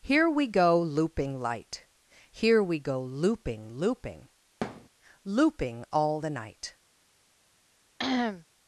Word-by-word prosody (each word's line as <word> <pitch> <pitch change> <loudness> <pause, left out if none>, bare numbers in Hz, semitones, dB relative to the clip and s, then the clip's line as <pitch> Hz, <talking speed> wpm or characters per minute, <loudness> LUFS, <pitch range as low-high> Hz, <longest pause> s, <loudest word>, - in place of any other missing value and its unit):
Here 305 +5 +5
we 300 -3 +2
go 175 -6 +5
looping 155 -4 -2
light. 120 -3 -6 0.5
Here 225 -1 +5
we 170 -4 -1
go 140 -2 -3
looping, 130 - -3
looping. 200 - -4 1.0
Looping 195 - +1
all 155 0 +1
the 155 0 -4
night. 485 - -10
160 Hz, 95 wpm, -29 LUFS, 135-225 Hz, 1.0 s, Here